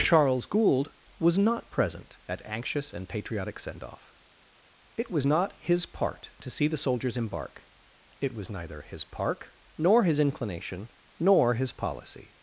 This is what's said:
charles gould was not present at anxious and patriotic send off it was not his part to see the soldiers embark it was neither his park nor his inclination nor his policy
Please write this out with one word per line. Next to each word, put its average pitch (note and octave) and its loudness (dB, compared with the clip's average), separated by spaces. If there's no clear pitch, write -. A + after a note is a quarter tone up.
charles C3+ 4
gould D#3+ 2
was E3 4
not A3 0
present F2 -2
at F#2 -6
anxious A#2 -6
and F#2 -8
patriotic G#2 -4
send D#2+ -8
off - -16
it A#3+ -4
was D3+ 0
not D3+ 2
his F3+ 0
part - -4
to - -8
see D3 0
the D#3 0
soldiers B2 0
embark G2 -6
it C3 -2
was G#2+ -8
neither E2+ -8
his - -10
park - -4
nor G3+ 6
his D3+ 4
inclination G#2+ -2
nor D#3 6
his B2 0
policy - -8